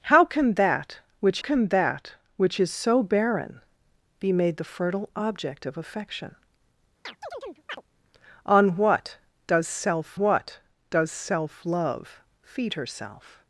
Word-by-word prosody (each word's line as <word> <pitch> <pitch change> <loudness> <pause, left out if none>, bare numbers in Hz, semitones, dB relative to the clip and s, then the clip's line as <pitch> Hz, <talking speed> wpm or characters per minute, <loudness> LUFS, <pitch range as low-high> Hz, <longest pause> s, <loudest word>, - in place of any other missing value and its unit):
How 310 +5 +9
can 265 -5 +1
that 195 -1 +1 0.2
which 190 -2 +1
can 270 -7 +1
that 190 -1 0 0.2
which 185 0 +1
is 180 -4 +2
so 240 +3 +2
barren 210 +3 -1 0.6
be 195 -1 0
made 175 -3 +1
the 165 - -6
fertile 185 +5 -4
object 185 -11 -5
of 130 - -7
affection? 205 +5 -10 2.1
On 200 -3 +6
what 210 +1 +2 0.3
does 165 -1 +2
self 165 +3 -3
what 205 0 +1 0.3
does 160 -2 +1
self 155 +1 -5
love 170 -1 -4 0.2
feed 240 -7 -5
herself? 145 -7 -11
195 Hz, 120 wpm, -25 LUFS, 170-215 Hz, 2.1 s, How